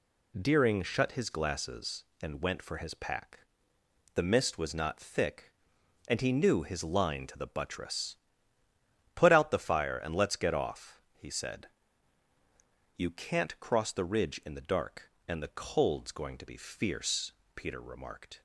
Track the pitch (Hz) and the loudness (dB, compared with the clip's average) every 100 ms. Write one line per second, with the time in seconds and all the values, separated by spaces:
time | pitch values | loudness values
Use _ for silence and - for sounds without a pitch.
0 | _ _ _ 98 92 151 120 101 90 - | _ _ _ -4 4 6 6 4 0 0
1 | 135 - 113 80 76 71 - 117 - - | 0 0 -4 -2 -2 -2 -6 -8 -10 -10
2 | _ _ 82 71 87 92 - 78 80 - | _ _ -8 -2 -2 -2 -6 -8 -8 -8
3 | - 58 - - _ _ _ _ _ _ | -6 -6 -8 -20 _ _ _ _ _ _
4 | _ - 87 120 - - 80 80 78 - | _ -2 4 4 2 -4 -4 -2 -2 -4
5 | - - 87 - - _ _ _ _ _ | -6 -2 -2 -4 -20 _ _ _ _ _
6 | - 117 127 131 196 110 73 90 80 95 | -2 0 2 4 4 4 0 -6 0 2
7 | 87 69 65 67 69 - 71 - 57 - | 2 0 -8 -10 -6 -4 -6 -8 -8 -6
8 | - - _ _ _ _ _ _ _ _ | -8 -10 _ _ _ _ _ _ _ _
9 | _ - 175 160 151 98 - 80 71 64 | _ 6 8 10 6 -2 2 0 2 -4
10 | 76 85 101 - 85 76 62 - - - | -2 2 2 2 0 2 -2 -6 -18 -20
11 | _ _ 73 - 62 50 - _ _ _ | _ _ -10 -6 -6 -10 -16 _ _ _
12 | _ _ _ _ _ _ _ _ _ - | _ _ _ _ _ _ _ _ _ -4
13 | 87 - - 170 165 - - 113 107 - | -4 -4 -4 -2 -2 -6 0 0 2 -2
14 | 87 101 82 - - 71 65 90 58 - | 0 2 0 -2 -10 -10 0 0 0 -12
15 | - _ - 82 76 - - - 117 71 | -20 _ -8 -6 -6 -8 -2 2 4 2
16 | - - 71 65 - 62 - - 104 64 | -6 -8 -8 -8 -14 -14 -16 -4 -2 -2
17 | - - - _ _ - 82 64 60 64 | -2 -4 -4 _ _ -10 -8 -8 -12 -12
18 | 64 52 - - | -12 -14 -16 -20